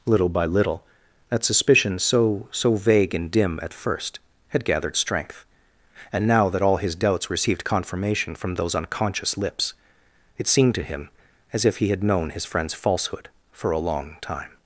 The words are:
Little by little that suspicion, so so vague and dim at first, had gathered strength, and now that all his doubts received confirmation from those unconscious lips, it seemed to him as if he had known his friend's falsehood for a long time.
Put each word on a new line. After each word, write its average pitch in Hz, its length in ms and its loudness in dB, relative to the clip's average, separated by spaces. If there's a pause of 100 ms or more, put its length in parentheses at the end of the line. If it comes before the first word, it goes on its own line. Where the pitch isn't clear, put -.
Little 98 220 4
by 85 180 0
little 87 360 0 (460)
that 117 160 -2
suspicion, 110 540 4
so 110 520 2
so - 240 2
vague 104 380 4
and 82 160 -4
dim 90 340 2
at 82 100 -10
first, - 460 -6 (300)
had - 160 -2
gathered 76 320 0
strength, - 480 -4 (680)
and 104 160 0
now 110 220 6
that 92 140 0
all 95 140 4
his 90 180 -2
doubts 95 340 0
received 90 340 -2
confirmation 98 720 -2
from 92 200 -4
those 87 200 -2
unconscious - 600 -4
lips, - 360 -4 (680)
it 120 80 -4
seemed 127 280 4
to 87 80 -4
him 71 260 -10 (440)
as 110 120 -2
if 107 120 4
he 101 120 0
had 98 140 0
known 92 280 2
his - 140 -10
friend's 80 280 -4
falsehood - 560 -4 (220)
for - 180 -6
a 80 100 0
long 78 420 -4
time. 76 300 -8 (140)